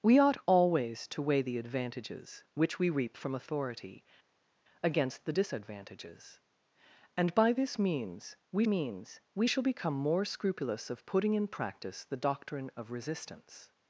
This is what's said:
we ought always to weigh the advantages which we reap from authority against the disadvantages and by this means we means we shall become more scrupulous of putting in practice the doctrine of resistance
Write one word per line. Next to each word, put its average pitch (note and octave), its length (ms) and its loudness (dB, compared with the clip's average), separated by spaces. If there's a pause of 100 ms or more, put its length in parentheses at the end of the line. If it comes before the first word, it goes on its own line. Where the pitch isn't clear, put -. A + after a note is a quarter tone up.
we A#3 140 8
ought C#4 200 6 (100)
always E3+ 600 4
to - 140 -6
weigh C#3+ 220 2
the B2 160 -2
advantages A#2+ 840 -6 (120)
which D#3 240 0
we F3+ 100 2
reap C#3 260 -2
from C3+ 200 -4
authority B2+ 680 -6 (800)
against D3 420 0
the D#3+ 60 -2
disadvantages G#2 1080 -6 (800)
and F3+ 180 2
by A3+ 200 6
this C4 240 -2
means C3 580 -2 (160)
we G#3+ 140 2
means C#3 540 -2 (160)
we A3+ 140 2
shall B3+ 160 0
become G#3 300 0
more D3+ 300 2
scrupulous C#3+ 640 -2
of - 160 -6
putting G#3 300 0
in G#3 140 0
practice - 560 -8
the - 120 -6
doctrine C3+ 600 -4
of A#2 160 -10
resistance - 800 -10 (180)